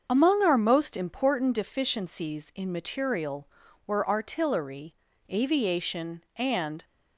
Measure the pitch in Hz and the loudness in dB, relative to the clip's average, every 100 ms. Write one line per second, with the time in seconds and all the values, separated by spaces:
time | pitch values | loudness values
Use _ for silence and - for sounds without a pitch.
0 | - 254 330 415 392 254 214 269 294 175 | 2 4 6 6 4 4 6 4 2 -6
1 | 180 - 269 269 262 220 190 - 262 226 | -6 0 0 2 0 0 -4 -4 -2 -2
2 | 180 - 156 151 - - 190 175 - - | -6 -6 -6 -6 -10 -8 -6 -4 -6 -4
3 | 269 208 151 143 - _ - _ - 208 | -2 -2 -4 -6 -12 _ -20 _ -4 -2
4 | - 208 - - 311 202 139 139 160 _ | 0 0 -2 -2 0 0 -2 -10 -12 _
5 | _ _ _ 196 269 302 202 175 - 175 | _ _ _ -2 0 2 2 0 -2 -4
6 | 165 170 _ - 262 220 151 156 - _ | -6 -10 _ -6 -2 -2 -2 -8 -14 _
7 | _ | _